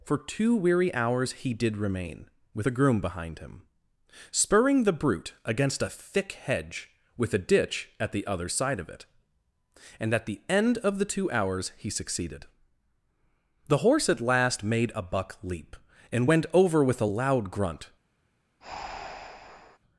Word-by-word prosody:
For 145 - -1
two 225 - 0
weary 180 -3 +3
hours 120 +1 0
he 130 -1 -5
did 115 -2 -2
remain, 95 -6 -6 0.2
with 105 - -4
a 135 - +2
groom 125 -4 +3
behind 85 -4 -7
him, - - -19 0.6
spurring 250 +6 +5
the 200 - +4
brute 145 -3 -2
against 135 +4 0
a - - -2
thick 195 -1 -4
hedge, 80 +1 -5 0.3
with - - -2
a - - +3
ditch - - +1
at - - -3
the 100 - -4
other 90 -3 -5
side - - 0
of - - -10
it, - - -16 0.9
and 110 +1 -3
at 115 -1 +1
the 105 -3 -8
end 225 +6 +3
of 200 -3 -1
the 200 - +2
two 195 -2 -2
hours 95 -1 -2
he - - -8
succeeded. - - -5 1.2
The 145 -2 +4
horse 290 +8 +4
at - - +2
last 125 -1 +2
made 115 +1 0
a 110 - -5
buck 95 +2 -5
leap 90 -5 -10 0.3
and 120 +2 +1
went 160 -1 +5
over 170 -4 +6
with 125 -1 +1
a 110 - +2
loud 120 0 0
grunt. 90 -7 -5
125 Hz, 160 wpm, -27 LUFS, -, 1.2 s, over